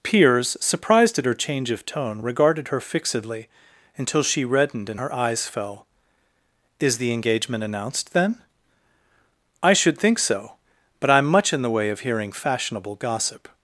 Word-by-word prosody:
Piers, 125 - +4
surprised 225 +1 +4
at 145 - -3
her 125 - +2
change 130 +1 -3
of 115 - -6
tone, 110 0 -6
regarded 150 +5 +1
her 135 - -3
fixedly, 115 -9 -5 0.5
until 140 +4 0
she 145 0 +1
reddened 125 -4 0
and 110 0 -9
her 140 +3 -6
eyes 115 -2 -1
fell. 100 0 -9 0.9
"Is 135 -5 +2
the 120 -1 -2
engagement 115 0 -2
announced, 105 +5 -5
then?" 190 +7 +2 1.3
"I 180 +3 +7
should 170 -5 +4
think 225 +3 +3
so; - - -1 0.4
but 140 - -1
I'm 140 0 +7
much 195 +5 +4
in 150 - -1
the 120 -2 -2
way 105 -2 0
of 105 -1 -6
hearing 110 -5 -4
fashionable 100 +2 -5
gossip." 115 0 -4
125 Hz, 160 wpm, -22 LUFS, 115-150 Hz, 1.3 s, I